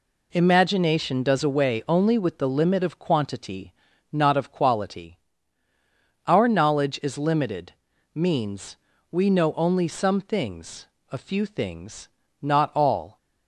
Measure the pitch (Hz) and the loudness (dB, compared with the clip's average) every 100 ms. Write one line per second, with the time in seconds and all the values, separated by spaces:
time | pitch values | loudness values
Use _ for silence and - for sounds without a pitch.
0 | _ _ _ 180 180 180 185 202 170 156 | _ _ _ 2 4 4 4 2 0 0
1 | - 131 131 135 151 139 135 113 - 170 | -2 -2 0 0 0 0 0 -2 0 2
2 | 208 233 175 - 135 135 170 190 175 - | 2 2 -2 -2 -2 2 2 2 -2 -6
3 | - 160 139 123 - 95 90 _ _ _ | -2 0 0 -6 -10 -12 -14 _ _ _
4 | _ 151 147 139 - - 135 113 98 - | _ 0 2 2 -4 0 2 2 -4 -12
5 | 85 87 _ _ _ _ _ _ _ _ | -16 -20 _ _ _ _ _ _ _ _
6 | _ _ - 180 240 202 151 147 143 - | _ _ 2 4 4 4 4 2 -2 -4
7 | 143 143 151 160 123 95 87 _ _ _ | -8 -4 0 0 0 -6 -12 _ _ _
8 | _ 151 180 143 107 101 - - _ _ | _ -4 -2 -2 -4 -10 -14 -20 _ _
9 | _ 170 202 185 160 151 170 185 170 - | _ -2 2 2 2 0 0 0 -2 -2
10 | 190 196 - 208 117 82 82 - - _ | -2 -2 -2 -4 -4 -8 -16 -20 -20 _
11 | _ 135 - 196 208 - 101 82 92 - | _ -12 -6 -4 -4 -4 -6 -8 -16 -18
12 | - _ _ _ 143 147 147 147 147 98 | -20 _ _ _ 0 2 2 0 0 0
13 | 82 _ _ _ | -6 _ _ _